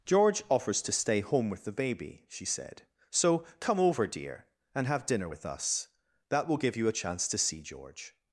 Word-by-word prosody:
"George 205 +3 +5
offers 125 -6 +2
to - - -5
stay 105 0 +3
home 110 +1 +1
with 95 - -9
the 105 - -7
baby," 125 +2 -5
she - - -11
said. - - -4 0.2
"So 165 -1 +4
come 230 -6 +1
over, 180 -3 +4
dear, - - -10 0.3
and 135 -1 -1
have 145 -3 -1
dinner 105 -9 -1
with 80 - -12
us; - - -1 0.4
that 145 0 +1
will 155 -2 +2
give 125 -5 -1
you 115 0 0
a 110 - +3
chance 90 -5 -1
to - - -2
see 80 0 +2
George. 75 - -14
125 Hz, 200 wpm, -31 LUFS, 105-155 Hz, 0.4 s, George